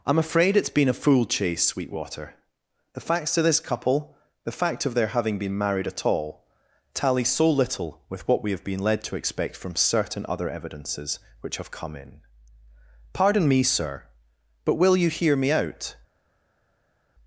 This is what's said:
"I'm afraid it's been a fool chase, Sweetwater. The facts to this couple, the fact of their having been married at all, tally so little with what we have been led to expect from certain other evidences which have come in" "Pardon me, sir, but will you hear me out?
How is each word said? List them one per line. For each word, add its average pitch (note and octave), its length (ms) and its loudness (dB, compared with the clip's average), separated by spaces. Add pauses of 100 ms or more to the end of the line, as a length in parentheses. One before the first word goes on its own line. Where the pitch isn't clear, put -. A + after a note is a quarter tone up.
"I'm D3 140 4
afraid F3 380 2
it's E3 120 2
been C#3+ 200 4
a B2 60 0
fool C3 300 4
chase, F2 380 -2
Sweetwater. D#2 720 -6 (600)
The - 80 -8
facts E3 340 -2
to E3 80 4
this D#3+ 160 4
couple, C3+ 560 0 (300)
the A#2+ 60 -4
fact - 360 -2
of A#2+ 80 -2
their A2+ 120 4
having G#2+ 300 0
been G2 180 -4
married G2+ 300 0
at F#2+ 220 -4
all, D#2 400 -2 (480)
tally B2+ 280 2
so D#3+ 280 2
little A#2 580 -2
with - 180 -6
what B2+ 140 4
we G#2 80 -2
have F#2+ 140 -4
been F#2+ 160 -4
led G#2 240 0
to - 120 -8
expect - 400 -4
from F2 200 -10
certain - 520 -2
other F2+ 220 -4
evidences D2+ 680 -8 (220)
which - 160 -6
have F2+ 120 -10
come D#2 260 -10
in" C#2 260 -16 (920)
"Pardon G3 340 2
me, C3+ 140 6
sir, D2 460 -2 (580)
but D#3 80 4
will F#3 240 4
you F3 120 2
hear D3+ 260 2
me C3+ 160 2
out? A2 460 -4 (1300)